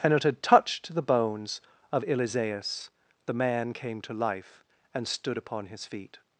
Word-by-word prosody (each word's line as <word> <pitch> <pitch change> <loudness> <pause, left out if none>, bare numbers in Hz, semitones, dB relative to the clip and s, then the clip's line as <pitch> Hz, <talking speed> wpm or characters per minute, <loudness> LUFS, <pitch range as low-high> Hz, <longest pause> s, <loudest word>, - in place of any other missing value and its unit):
And 160 -1 +6
it 150 - +5
had 150 -2 +2
touched 240 -7 +6
the 170 - +2
bones 110 -7 +1 0.3
of - - +1
Eliseus, 115 -5 -1 0.4
the 130 - -2
man 120 -1 0
came 115 -4 -7
to 115 - -9
life, 110 -4 -4 0.3
and - - -4
stood - - -2
upon 105 -3 -7
his 110 0 -10
feet." 100 -3 -12
115 Hz, 170 wpm, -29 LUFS, 105-130 Hz, 0.4 s, And